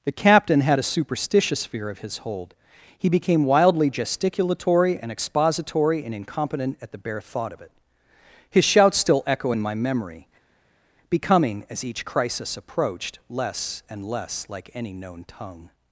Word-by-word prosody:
The 140 - -2
captain 200 -3 +6
had 140 0 +3
a 130 - -1
superstitious 155 +2 0
fear 105 -3 -8
of 100 - -11
his 110 0 -8
hold: 95 -6 -10 0.4
he 185 - 0
became 175 -3 +2
wildly 155 +2 +5
gesticulatory 180 - 0
and 115 0 -9
expository 155 +3 0
and 115 - -7
incompetent 135 +6 -5
at 120 - -16
the - - -13
bare 110 +2 -7
thought - - -7
of - - -17
it. - - -21 0.8
His 185 - +5
shouts 200 -2 +7
still 135 - +4
echo 135 -2 -1
in 115 -2 -1
my 105 0 -3
memory, 110 -8 -5 0.8
becoming 165 - +2
as 130 - -6
each 120 -2 -7
crisis - - -3
approached - - -5
less 65 - -4
and 105 -3 -12
less 120 +4 -5
like 95 -3 -12
any 115 -5 -9
known 90 -2 -14
tongue. 85 -2 -16
130 Hz, 160 wpm, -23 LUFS, 105-165 Hz, 0.8 s, shouts